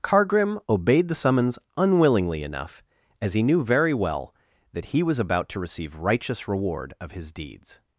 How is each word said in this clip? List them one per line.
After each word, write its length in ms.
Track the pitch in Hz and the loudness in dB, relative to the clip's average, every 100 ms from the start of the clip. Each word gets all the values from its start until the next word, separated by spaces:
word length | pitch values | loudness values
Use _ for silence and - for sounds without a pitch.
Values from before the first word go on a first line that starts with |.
Cargrim 580 | - 202 196 208 202 208 - | 4 2 4 2 0 -4 -2
obeyed 400 | 104 85 147 175 | 0 4 2 2
the 80 | |
summons 440 | 160 135 131 123 120 _ - | 0 2 4 2 -2 _ 0
unwillingly 680 | 190 180 151 113 87 80 | 2 6 6 4 0 -2
enough, 380 | 73 71 69 - _ _ _ _ | -6 -8 -10 -14 _ _ _ _
as 120 | 104 | -2
he 100 | 107 | 0
knew 200 | 117 170 | 2 2
very 300 | 113 127 160 | 2 2 2
well 400 | 131 90 73 - _ _ _ _ | 0 -2 -2 -8 _ _ _ _
that 120 | 87 | -10
he 180 | - 143 | -2 0
was 160 | 170 131 | 0 0
about 280 | 92 90 - | 0 -2 -2
to 100 | 98 | -8
receive 380 | 87 - 78 78 | -8 -8 -10 -4
righteous 500 | 90 120 - 120 - | -2 -2 -2 -8 -4
reward 460 | 98 98 76 67 - | -4 -2 -6 -10 -14
of 100 | 85 | -14
his 200 | 92 80 | -12 -14
deeds. 480 | 82 73 50 - - _ | -12 -14 -16 -20 -20 _